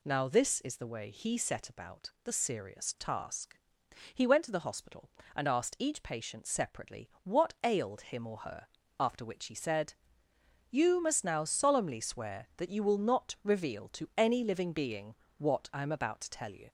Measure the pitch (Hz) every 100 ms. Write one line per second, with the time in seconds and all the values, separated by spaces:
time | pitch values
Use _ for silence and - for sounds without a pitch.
0 | 143 135 131 190 269 - - - 120 113
1 | 104 101 220 233 - 123 - - 87 98
2 | - _ - 226 - 110 95 - - -
3 | - 120 - - - - _ _ _ -
4 | - - 247 294 311 185 123 - - -
5 | - - - - 143 123 - - 262 302
6 | - 120 - 113 - - 107 - - 104
7 | 113 _ 180 247 330 - 240 202 104 104
8 | - 123 117 107 - 87 - _ _ -
9 | 135 - 113 - - 107 - 156 147 -
10 | _ _ _ _ _ _ _ 247 349 359
11 | 320 294 185 156 156 - 285 277 180 113
12 | - - 107 98 - - 175 202 208 202
13 | 208 254 - - 202 202 160 104 98 -
14 | 160 - 226 247 226 185 180 160 135 104
15 | 104 - _ _ 147 131 - 143 143 156
16 | 113 107 - - 113 98 107